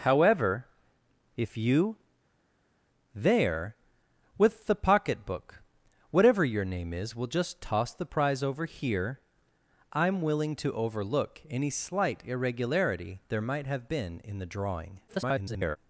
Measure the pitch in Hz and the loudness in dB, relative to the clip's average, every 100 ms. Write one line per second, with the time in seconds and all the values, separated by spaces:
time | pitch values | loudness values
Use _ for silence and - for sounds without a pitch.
0 | 127 139 175 208 104 104 - _ _ _ | 4 6 6 4 2 0 -6 _ _ _
1 | _ _ _ - 113 117 113 139 208 220 | _ _ _ -6 -6 -2 2 4 2 -4
2 | _ _ _ _ _ _ _ _ _ _ | _ _ _ _ _ _ _ _ _ _
3 | _ 101 131 233 107 80 92 - _ _ | _ -2 2 4 2 0 -6 -12 _ _
4 | _ _ _ - 214 - - 202 - 202 | _ _ _ 2 2 2 -2 0 4 4
5 | - 107 - 87 - - - _ _ _ | 4 -4 -4 -8 -8 -20 -20 _ _ _
6 | _ 160 226 202 147 107 95 90 85 85 | _ 6 6 6 2 0 -2 -4 -4 -4
7 | 113 117 120 165 175 - - 107 120 - | -6 -6 -4 -2 -2 -8 -2 0 0 -6
8 | 165 160 143 135 139 139 165 - 139 98 | -6 0 0 2 -2 -4 -8 -4 -2 0
9 | 98 139 _ _ _ _ _ _ _ 147 | -2 -6 _ _ _ _ _ _ _ 0
10 | 175 196 156 151 151 147 139 110 113 110 | 0 2 0 0 -2 -2 -4 -2 -4 -2
11 | 101 139 - - - 123 143 - - 185 | -2 -2 -2 -8 -8 -4 -2 -4 -6 -2
12 | 180 110 - 127 127 120 120 165 165 87 | -2 -2 -6 -2 -2 -2 -2 0 0 -2
13 | 87 95 _ 110 113 147 135 139 117 160 | -8 -14 _ -4 -2 -4 -4 -6 -4 -6
14 | 92 85 107 101 87 101 98 87 87 95 | -4 -8 -10 -8 -6 -4 -4 -4 -8 -16
15 | _ 190 127 139 98 107 85 76 | _ -6 -2 -2 -4 -4 -4 -4